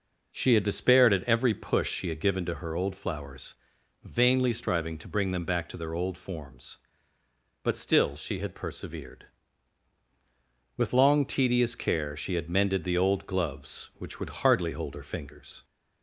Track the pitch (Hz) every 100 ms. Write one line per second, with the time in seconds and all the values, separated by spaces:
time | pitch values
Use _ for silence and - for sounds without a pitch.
0 | _ _ _ - 131 110 98 - - 127
1 | 120 98 95 117 123 107 - 107 82 -
2 | 87 78 98 92 85 73 85 82 98 -
3 | - 76 71 69 - - _ _ _ _
4 | 90 76 123 131 127 110 - 87 82 80
5 | 92 104 98 90 85 87 82 90 80 82
6 | 92 90 - 82 71 - - - _ _
7 | _ _ _ _ _ _ 117 - - 156
8 | 82 73 - 95 95 - 85 - 90 80
9 | 65 64 - _ _ _ _ _ _ _
10 | _ _ _ _ _ _ _ - 117 127
11 | 139 147 131 - 131 123 120 - - 82
12 | 73 76 - 87 78 92 101 95 82 87
13 | 95 98 - 95 80 67 - - - _
14 | 92 - - - 131 113 85 76 78 71
15 | 69 90 71 - - - _ _ _ _